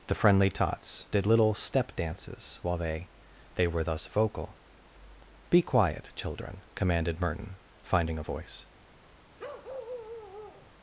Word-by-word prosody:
The - - 0
friendly 100 -1 +6
tots - - 0
did 100 -2 +2
little 110 0 +5
step - - +1
dances 85 +1 -3
while 90 0 -1
they 85 0 -4 0.5
they 90 - +3
were 85 -1 -1
thus 80 -1 -1
vocal. 110 +1 -1 0.9
"Be 175 - +8
quiet, 105 - +1
children," - - -7
commanded 85 -1 0
Merton, 95 +3 -4 0.3
finding 80 -3 +1
a 75 - -6
voice. - - -8
90 Hz, 115 wpm, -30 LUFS, 80-100 Hz, 0.9 s, Be